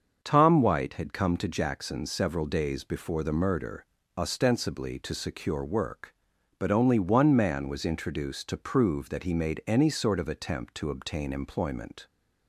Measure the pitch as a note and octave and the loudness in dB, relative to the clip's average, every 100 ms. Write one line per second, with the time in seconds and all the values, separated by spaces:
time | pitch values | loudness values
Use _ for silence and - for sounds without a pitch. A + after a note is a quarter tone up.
0 | _ _ - C#3+ D#3+ E3 A2+ D2+ B1+ - | _ _ 2 6 8 8 6 4 -2 -6
1 | F2 - F#2+ E2+ E2+ D#2 D#2 C#2 - C2+ | -8 -2 0 0 -2 -2 -4 -4 -8 -6
2 | D2+ - F#2 E2 D2+ D#2+ D2 C2+ - E2 | -6 -2 -2 0 -2 -2 -2 -4 -6 -8
3 | - D#2+ D#2 D#2 F#2+ E2+ A1+ - _ _ | -2 -2 0 2 2 0 -4 -12 _ _
4 | _ - E2+ - B2+ A#2+ - C2 C2 C2 | _ -6 -4 2 2 2 -2 -6 -8 -8
5 | - D#2+ - - - D2+ C#2 G#2+ C#2 - | -8 -6 -6 -6 -4 -4 -2 -4 -4 -8
6 | - _ _ _ _ _ F2+ G#2 B2+ A#2 | -18 _ _ _ _ _ 0 4 4 4
7 | F2 A#2 D3+ C3 G2 C#2 C#2 C#2+ F2 E2 | 4 4 6 6 4 0 -4 -4 -2 -2
8 | - D2+ C#2+ - - - - C3+ G#2+ C#2+ | -4 -4 -6 -8 -8 -8 -2 2 2 0
9 | C2+ C#2+ F2 E2+ D#2+ D#2 - A#2 D#3 - | -4 -6 -2 0 0 -4 0 4 4 2
10 | A#2 F#2 D2 - - C#2+ A#1 - D2+ C2 | 0 0 -2 -6 -4 -6 -6 -6 -6 -6
11 | - D#2 C#2+ C#2 C2+ - E2 B1 A1 - | -6 -6 -4 -6 -6 -4 -4 -4 -10 -16
12 | - _ _ _ | -20 _ _ _